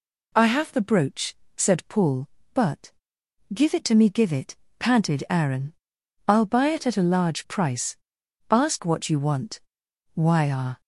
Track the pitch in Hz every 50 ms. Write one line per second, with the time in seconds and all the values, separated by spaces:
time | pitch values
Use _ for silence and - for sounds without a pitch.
0 | _ _ _ _ _ _ _ 220 226 220 233 285 311 - - 262 196 - 226 185
1 | 139 135 - - - - - _ - - _ - - - 185 156 _ _ - 220
2 | 190 147 135 127 139 _ - _ _ _ _ - 226 151 143 _ - - _ _
3 | _ _ _ _ _ _ _ _ _ _ 202 196 285 311 - 330 - - 226 220
4 | 220 208 - - 226 180 151 131 131 - - _ _ _ _ _ - 226 254 233
5 | 190 - 151 135 - - 175 170 156 139 131 131 135 147 _ _ _ _ _ _
6 | _ _ _ _ _ - 208 220 226 196 - 240 269 302 320 302 - 254 220 202
7 | 180 175 180 185 180 170 156 - - _ - - 175 143 123 123 - - - _
8 | _ _ _ _ _ _ _ _ _ _ 220 233 277 311 - - - 170 160 -
9 | - - 160 143 139 151 147 131 165 220 - - _ _ _ _ _ _ _ _
10 | _ _ _ 170 160 165 170 165 151 143 139 131 131 127 123 _ _